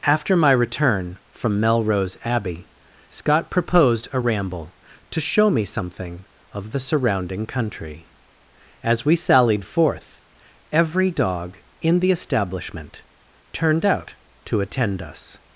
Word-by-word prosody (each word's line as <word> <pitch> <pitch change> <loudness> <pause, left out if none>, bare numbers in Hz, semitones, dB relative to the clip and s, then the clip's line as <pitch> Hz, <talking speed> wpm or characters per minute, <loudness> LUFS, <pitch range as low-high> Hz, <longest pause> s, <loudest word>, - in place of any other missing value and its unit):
After 150 +5 +2
my 160 -5 +5
return 120 -8 +1
from 105 -4 -2
Melrose 110 -4 +1
Abbey, 100 -8 -4 0.4
Scott 150 +2 +1
proposed 160 - +3
a 130 - -1
ramble 100 -9 -3 0.4
to - - -1
show 210 +7 +3
me 110 - +1
something 90 -2 -5 0.3
of 100 +1 -9
the 140 - -2
surrounding 110 - 0
country. 85 - -7 0.7
As 115 0 0
we 160 +3 +4
sallied 120 - +4
forth, 160 - -1 0.5
every 170 +4 +2
dog 90 - -3 0.2
in 165 +2 +3
the 185 +1 +3
establishment 105 - -3 0.5
turned 165 +3 +1
out 200 - -1 0.3
to 105 - -1
attend 100 -2 -2
us. 80 -6 -9
115 Hz, 125 wpm, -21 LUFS, 95-155 Hz, 0.7 s, my